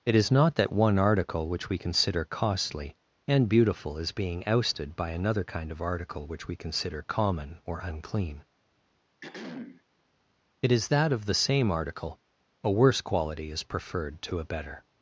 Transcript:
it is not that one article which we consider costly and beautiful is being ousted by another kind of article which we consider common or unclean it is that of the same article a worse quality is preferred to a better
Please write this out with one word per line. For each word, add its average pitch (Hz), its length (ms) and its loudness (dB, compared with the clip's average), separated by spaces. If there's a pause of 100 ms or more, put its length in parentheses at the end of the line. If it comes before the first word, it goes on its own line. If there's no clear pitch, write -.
it 113 120 2
is 107 160 6
not 147 240 6
that - 180 2
one 104 240 6
article 95 500 4
which 85 220 -4
we 92 80 0
consider 87 480 0
costly 87 720 -2 (320)
and 139 200 4
beautiful 98 520 4
is 82 120 -4
being 90 360 -4
ousted 101 480 0
by 85 160 -4
another 95 320 0
kind 80 280 -6
of 80 80 -10
article 85 460 -6
which 78 220 -10
we 85 80 -6
consider 80 480 -8
common 82 640 -2
or 80 140 -6
unclean 80 600 -6 (2250)
it 120 100 2
is 120 180 2
that 147 220 2
of 110 140 -2
the 101 80 0
same 131 380 2
article 80 480 -4 (440)
a 110 80 2
worse 120 300 6
quality 78 500 -2
is 76 120 -8
preferred - 600 -6
to 90 160 -4
a 78 60 -4
better 76 400 -8 (160)